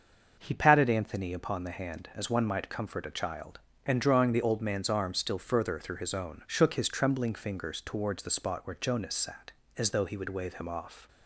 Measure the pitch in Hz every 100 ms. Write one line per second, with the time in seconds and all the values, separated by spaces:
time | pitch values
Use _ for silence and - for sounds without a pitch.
0 | _ - _ - - 131 156 151 127 113
1 | 104 98 90 87 - 95 90 - 90 80
2 | - 110 104 117 113 95 - - 104 98
3 | 78 - 87 78 - - _ _ - 127
4 | 139 127 123 117 113 110 110 101 92 107
5 | 92 90 - 95 - 120 95 80 - 87
6 | 90 95 87 78 - - 160 - 110 -
7 | 135 131 120 110 107 95 80 - - 107
8 | 104 98 - - 98 92 - 87 131 123
9 | 92 - - - - - _ - 113 107
10 | 95 101 92 95 90 - 85 85 82 -
11 | - -